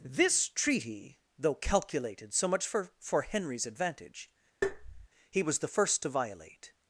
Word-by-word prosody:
This 360 +2 +5
treaty, 185 - -1 0.2
though - - +2
calculated 105 -1 -2
so 185 - +4
much 190 +1 +1
for 200 -4 -3
for - - 0
Henry's 145 - -3
advantage, 155 +7 -6 1.0
he 190 - +1
was 155 -5 +1
the - - -3
first 205 -3 +3
to 155 - -2
violate. 105 - -6
170 Hz, 140 wpm, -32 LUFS, -, 1.0 s, This